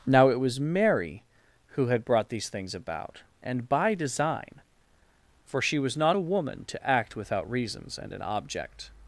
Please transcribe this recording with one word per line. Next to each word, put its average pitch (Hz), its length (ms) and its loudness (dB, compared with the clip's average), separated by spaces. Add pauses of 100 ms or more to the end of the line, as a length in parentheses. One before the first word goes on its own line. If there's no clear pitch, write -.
Now 131 240 8
it 123 100 2
was 131 200 0
Mary 147 640 0 (460)
who 135 180 0
had 120 180 2
brought 113 240 2
these 110 200 -6
things 95 260 -8
about, - 440 -10 (240)
and 123 260 -4
by 180 240 2
design; 151 680 -4 (840)
for 135 160 -4
she 151 180 0
was 135 160 -2
not 156 220 2
a 202 40 0
woman 170 480 -4
to - 220 -6
act 123 280 2
without 101 320 -4
reasons 117 500 -6
and 101 140 -12
an 98 100 -10
object. - 680 -8 (160)